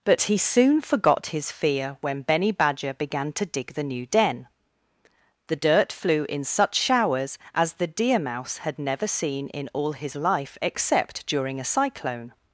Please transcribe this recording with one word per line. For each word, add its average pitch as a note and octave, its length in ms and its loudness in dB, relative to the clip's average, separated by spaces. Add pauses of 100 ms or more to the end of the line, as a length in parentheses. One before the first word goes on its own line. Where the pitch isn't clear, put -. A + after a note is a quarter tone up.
But - 200 4
he G#3 140 2
soon C4+ 440 4
forgot - 460 2
his D3+ 240 -6
fear C#3 500 -2
when C#3 220 -4
Benny F3 280 2
Badger C#3+ 420 0
began D3 400 -4
to G#3 120 -2
dig C3+ 300 -8
the D3+ 80 -2
new B2+ 240 -4
den. B2+ 400 0 (1000)
The D#3+ 80 0
dirt D#3 380 4
flew D#3 380 0
in C#3+ 140 -4
such - 320 0
showers D#3+ 640 0 (160)
as E3 200 2
the F3 140 -2
deer A3+ 320 0
mouse B2+ 380 -6
had D3+ 220 -6
never C#3 280 -2
seen C#3 420 -4
in C#3+ 240 -6
all D3 200 -2
his C#3 220 -8
life D3 460 -2
except - 640 -2
during C3+ 340 -2
a C3 60 -8
cyclone. B2 680 -4 (200)